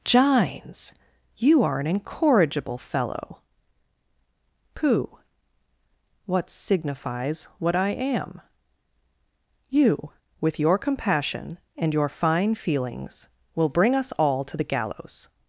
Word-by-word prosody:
"Gines! 255 +1 +3 0.4
you 285 +4 +6
are - - 0
an 140 - -3
incorrigible 170 - +1
fellow." - - -5 1.3
"Pooh, - - 0 1.1
what 180 -1 -1
signifies 145 -4 -3
what 170 +1 0
I 190 +2 +2
am? 260 +5 -3 1.3
You, 255 - +3 0.3
with 160 0 -1
your 165 +6 +4
compassion, 190 - -2 0.2
and 160 -2 0
your 150 -1 +1
fine 170 +9 +1
feelings, 125 - -5 0.2
will 160 -1 +1
bring 180 - +4
us 265 -1 0
all 140 - +1
to 140 - -9
the - - -1
gallows." - - -5
170 Hz, 105 wpm, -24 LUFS, 150-230 Hz, 1.3 s, you